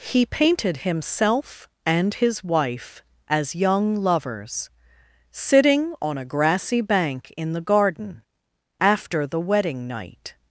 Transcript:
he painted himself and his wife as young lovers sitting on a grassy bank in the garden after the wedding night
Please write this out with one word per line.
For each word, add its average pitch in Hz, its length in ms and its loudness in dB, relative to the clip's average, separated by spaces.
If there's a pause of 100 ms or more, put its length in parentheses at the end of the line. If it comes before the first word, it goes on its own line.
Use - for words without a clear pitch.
he 247 220 2
painted 302 520 0
himself 208 920 -2 (160)
and 175 300 2
his 240 280 0
wife 147 600 -2 (260)
as 151 260 0
young 196 400 2
lovers 147 760 -4 (600)
sitting 285 720 4
on 151 160 -4
a 131 80 -8
grassy 156 560 0
bank 175 560 -2
in 160 160 -4
the 170 80 -4
garden 175 640 0 (560)
after 180 480 2
the 165 120 -4
wedding 175 480 -2
night 104 460 -12 (160)